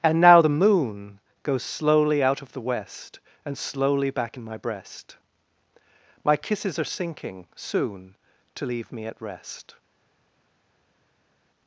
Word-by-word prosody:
And 160 0 +4
now 175 0 +11
the 155 -2 +6
moon 135 - +1 0.3
Goes 135 -4 -1
slowly 150 -1 +2
out 135 +2 +2
of 135 - -16
the 135 - -8
west, 120 -4 -6 0.3
And 140 -1 -7
slowly 140 -1 0
back 125 -1 -5
in 120 - -11
my 110 -1 -9
breast 110 -4 -9 1.1
My 150 0 +5
kisses 195 +3 -4
are - - 0
sinking, 145 - -7
soon 95 -2 -4 0.5
To - - -5
leave 120 -2 -6
me 110 -3 -9
at 110 - -10
rest. 100 -6 -12
135 Hz, 135 wpm, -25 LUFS, 110-150 Hz, 1.1 s, now